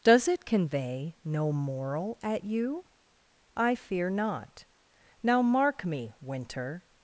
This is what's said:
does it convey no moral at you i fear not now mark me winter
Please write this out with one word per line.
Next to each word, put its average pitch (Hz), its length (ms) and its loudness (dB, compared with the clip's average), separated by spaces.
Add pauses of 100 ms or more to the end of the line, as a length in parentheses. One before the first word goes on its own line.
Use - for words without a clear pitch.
does 240 240 8
it 349 180 0
convey 143 760 -2
no 151 280 0
moral 143 720 -4
at 214 200 -4
you 233 420 -4 (680)
i 240 200 2
fear 180 340 -4
not 190 560 -4 (580)
now 247 200 4
mark 262 420 2
me 135 380 -4
winter 131 640 -8 (200)